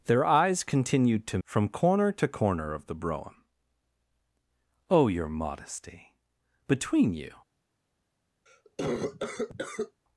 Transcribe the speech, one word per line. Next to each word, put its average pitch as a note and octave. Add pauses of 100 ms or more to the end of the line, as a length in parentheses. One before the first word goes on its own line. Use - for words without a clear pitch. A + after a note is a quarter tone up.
Their B2
eyes E3+
continued B2
to G2+
from G#2
corner G3
to -
corner D#2+
of D2+
the E2
brougham. D#2+ (1500)
"Oh D#3
your E2+
modesty, D#2 (500)
between C#3
you - (2750)